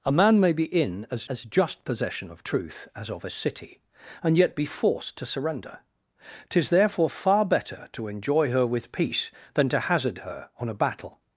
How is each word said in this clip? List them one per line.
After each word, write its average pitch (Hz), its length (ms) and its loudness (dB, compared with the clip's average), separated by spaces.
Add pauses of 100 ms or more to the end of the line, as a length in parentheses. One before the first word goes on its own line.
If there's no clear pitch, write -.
A 139 80 0
man 202 280 6
may 185 120 6
be 160 120 -2
in 113 480 0
as 120 180 -6
as 127 140 -6
just 165 400 -2
possession 104 480 -4
of 85 100 -18
truth - 540 -4
as 104 140 -10
of 90 140 -8
a 92 60 -8
city, - 520 -8 (420)
and 160 120 4
yet 180 200 2
be 147 100 -2
forced - 520 -2
to 127 80 -6
surrender; 143 540 -6 (720)
'tis 156 200 2
therefore 180 380 4
far 202 380 2
better 147 460 -2
to 110 160 -8
enjoy 131 420 0
her 127 160 4
with 120 260 -2
peace - 380 -2 (240)
than 143 140 4
to 131 120 2
hazard 127 400 0
her 69 380 -12
on 120 100 -6
a 110 60 -6
battle. 107 460 -4 (160)